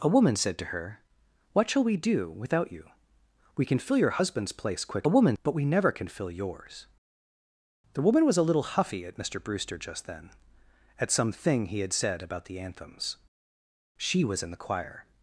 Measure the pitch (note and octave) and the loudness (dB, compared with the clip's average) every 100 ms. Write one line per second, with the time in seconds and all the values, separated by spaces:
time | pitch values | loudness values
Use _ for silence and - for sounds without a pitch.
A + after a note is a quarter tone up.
0 | D3+ B3+ G3 G#2 G2+ F2 E2 F2 F2 G#2+ | 6 6 6 4 -2 -4 -6 -6 -8 -14
1 | _ _ _ _ _ G3 A#3 C#4 A#3 G3 | _ _ _ _ _ 0 2 2 2 2
2 | G#3+ F#3 E2+ F2 A2+ E3 - E2 - _ | 2 0 0 -8 -2 0 0 -8 -18 _
3 | _ _ _ _ _ - C3+ E3+ - C4+ | _ _ _ _ _ -2 2 2 2 4
4 | C#3+ - F#3 - G2+ - A2 F2+ - G2+ | 4 2 -2 -2 -6 -6 -6 -6 -4 0
5 | D3 A#3+ G3+ G#2 D3 D#3 C#3+ F3+ F#3 - | 4 6 6 4 -2 0 0 2 2 0
6 | F#2+ - F#2+ F2 G2 - - - - _ | -10 -8 -10 -6 -6 -8 -16 -20 -20 _
7 | _ _ _ _ _ _ _ _ _ - | _ _ _ _ _ _ _ _ _ 0
8 | E3 C#4+ D#4 F3 E3 D#3 C#3 - F#3 G2 | 2 4 4 4 4 2 2 -2 0 -4
9 | F2 - G2 F#2+ - G2+ - E2+ - - | -10 -10 -8 -8 -4 -4 -4 -8 -10 -12
10 | - D#2+ E2+ - - - _ _ _ - | -12 -14 -16 -20 -20 -20 _ _ _ -6
11 | A#2+ - A#2 - F3 C3 G2 G#2 F#2+ - | -2 0 0 0 0 0 -2 -4 -4 -2
12 | A2 F2 F2 F2+ - F#2 F#2 - - - | -2 -4 -6 -10 -10 -12 -12 -12 -18 -10
13 | - - _ _ _ _ _ _ _ _ | -10 -10 _ _ _ _ _ _ _ _
14 | - F#3 C3 F#2+ F2 E2+ - F#2 E2 - | -2 0 0 -2 -6 -10 -6 -4 -4 -14
15 | - _ | -20 _